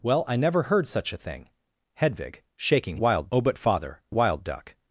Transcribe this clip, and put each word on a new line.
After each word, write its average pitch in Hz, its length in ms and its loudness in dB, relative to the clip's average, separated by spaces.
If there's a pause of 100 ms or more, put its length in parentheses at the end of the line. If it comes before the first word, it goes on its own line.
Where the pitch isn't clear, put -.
Well 131 240 2
I 123 80 -2
never 160 280 2
heard 190 240 2
such - 260 -2
a - 40 -10
thing. - 320 -12 (500)
Hedvig 90 420 -2 (160)
(shaking 95 400 0
wild). 98 380 0
Oh 127 80 4
but 123 160 0
father, 78 520 -2
wild 110 340 0
duck. - 320 -10 (160)